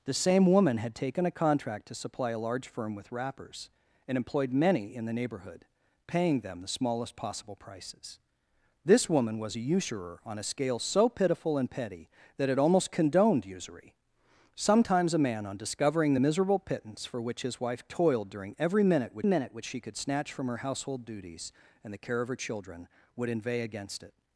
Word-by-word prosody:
The 135 - -3
same 185 +3 +6
woman 180 - +6
had 115 +1 -6
taken 145 +7 -1
a - - -1
contract 145 - 0
to 120 - -12
supply 120 +1 -5
a 115 - -4
large 120 +3 -4
firm 110 -3 -7
with 100 +2 -15
wrappers, 125 +2 -8 0.4
and 130 - -1
employed 135 +2 -2
many 135 - +2
in 115 -2 -7
the 115 - -5
neighborhood, 115 -4 -7 0.4
paying 170 -5 +2
them 95 -4 -11
the 95 - -15
smallest 120 +4 -2
possible - - -8
prices. - - -14 0.7
This 205 - +7
woman 125 - +2
was 110 0 -6
a - - -6
usurer 115 - -2
on 105 -2 -9
a - - -9
scale 125 +3 -2
so 205 - +4
pitiful 170 - 0
and 125 -2 -1
petty 90 -8 -9 0.3
that 135 -1 0
it 135 - +1
almost 170 +6 +5
condoned 180 - +4
usury. 95 -2 -14 0.6
Sometimes 190 -6 +4
a 155 -4 +4
man 110 -5 -3
on 100 0 -9
discovering 145 +9 +2
the - - +4
miserable 190 +9 +3
pittance 115 - -8
for 125 - -7
which 120 0 -6
his 120 -5 -5
wife 120 0 -5
toiled 125 - +2
during 100 0 -11
every 200 +7 +3
minute 175 -4 +3
which 210 - -2
minute 165 - +2
which 115 -1 -11
she 125 - -7
could 110 -2 -13
snatch 140 +1 -3
from 135 -3 -6
her 120 -1 -4
household 135 +1 -5
duties 100 -8 -11 0.3
and - - -13
the 100 - -13
care 120 -1 -2
of 120 - -4
her 130 - -3
children, 95 -7 -8 0.3
would 120 0 -4
inveigh 120 +1 -2
against 110 -3 -8
it. - - -19
125 Hz, 195 wpm, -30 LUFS, 110-160 Hz, 0.7 s, This